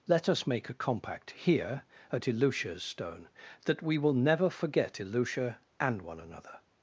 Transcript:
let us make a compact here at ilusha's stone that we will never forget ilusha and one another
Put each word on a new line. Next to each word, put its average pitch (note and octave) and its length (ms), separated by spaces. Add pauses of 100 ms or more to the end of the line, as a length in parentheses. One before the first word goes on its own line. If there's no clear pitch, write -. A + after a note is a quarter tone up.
let E3 200
us F3 200
make A#2+ 200
a - 60
compact - 580
here B2 520 (280)
at - 160
ilusha's A#2+ 560
stone E2+ 460 (360)
that D#3 180
we D#3 160
will D3 160
never D#3 340
forget D3 500
ilusha A#2+ 600 (180)
and A#2+ 260
one E2 180
another E2 400 (220)